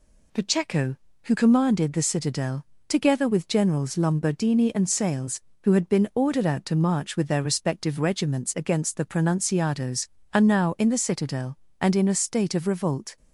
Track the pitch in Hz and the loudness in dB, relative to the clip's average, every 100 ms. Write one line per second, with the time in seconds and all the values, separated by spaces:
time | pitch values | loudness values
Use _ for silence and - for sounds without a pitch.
0 | _ _ _ - - 320 311 160 131 135 | _ _ _ -6 -2 -2 0 -2 -2 -6
1 | - - - 233 233 254 262 190 156 156 | -16 -20 -2 2 6 4 4 2 0 0
2 | 156 170 151 139 131 135 - - _ 302 | -2 -2 -4 -4 -4 -6 -10 -20 _ 0
3 | 285 277 262 208 - 214 202 147 139 - | 2 2 0 0 0 0 2 2 -2 0
4 | 165 156 151 147 226 233 233 208 185 - | 0 2 -2 0 0 2 2 0 -2 0
5 | 202 135 131 - - - 208 190 175 196 | -2 -2 -6 -10 -14 -4 2 2 4 2
6 | 202 240 277 277 180 135 - 160 170 165 | 2 0 0 0 0 -2 -2 0 2 0
7 | - - 151 147 143 - 180 160 160 143 | -2 -4 -2 0 0 -2 -2 -2 -4 -2
8 | 160 196 156 135 123 - 160 165 156 - | -2 -2 -2 -2 -4 -6 -2 -2 -2 -6
9 | 156 170 165 180 - 185 160 139 127 127 | -4 0 0 0 0 0 0 -2 -6 -6
10 | - - - 208 214 202 175 - 220 247 | -10 -16 -4 2 4 4 2 2 0 0
11 | - 185 147 135 127 143 - _ 185 190 | -2 -4 -4 -4 -6 -12 -20 _ 0 2
12 | 190 190 - 233 196 175 175 185 180 135 | 2 0 -2 -2 -2 -2 -4 -2 -2 -4
13 | - - _ | -8 -20 _